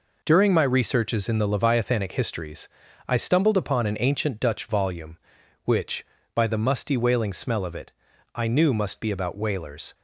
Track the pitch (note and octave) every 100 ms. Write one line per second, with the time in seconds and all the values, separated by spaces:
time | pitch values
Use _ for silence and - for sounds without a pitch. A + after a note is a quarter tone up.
0 | _ _ - E3+ G3+ F3 C#3 B2+ A#2+ B2
1 | A2+ G#2+ - A2 G#2 G2+ A#2 A#2 - A2+
2 | F#2+ - A#2+ - D#2 D#2 - _ - -
3 | - B2 - F#3 G3 F#3+ - C3 A2 G#2
4 | B2 C#3+ D3+ G#2+ B2 G#2+ - G#2 F#2+ F2
5 | D#2 E2 _ _ _ _ - A2 F2 -
6 | - _ _ - A2 G#2+ A#2 C3+ - B2+
7 | A#2+ B2 G#2+ F#2 - A2+ F#2 E2 C2+ _
8 | _ _ _ - A#2 B2 D#3+ A2 G#2 -
9 | A2 F#2+ F2+ G2+ G#2+ F#2+ D2+ D2+ - -